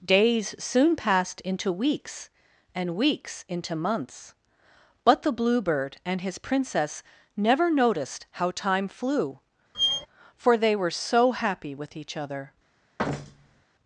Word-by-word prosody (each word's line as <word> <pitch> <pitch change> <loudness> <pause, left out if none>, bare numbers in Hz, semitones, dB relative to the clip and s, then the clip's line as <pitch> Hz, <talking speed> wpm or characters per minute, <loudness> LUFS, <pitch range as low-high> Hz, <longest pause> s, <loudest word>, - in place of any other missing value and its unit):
Days 210 +3 +4
soon 285 +7 +3
passed 190 -8 +1
into 190 +1 -2
weeks, 250 +12 -3 0.4
and 180 -2 -4
weeks 275 +8 -1
into 175 -1 -5
months, 185 +8 -4 0.7
but - - +7
the 310 - +1
bluebird 220 - 0
and 185 0 -3
his 190 -1 -6
princess 265 - -2 0.3
never 250 +12 +4
noticed 245 -8 +1
how 175 -1 -1
time 190 +1 -1
flew, 255 +8 -3 0.9
for 245 -2 +4
they 225 -1 +3
were 185 -4 0
so 240 +9 +3
happy 185 - -3
with 150 +2 -12
each 150 0 -10
other. 140 -2 -8
195 Hz, 120 wpm, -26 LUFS, 175-240 Hz, 0.9 s, but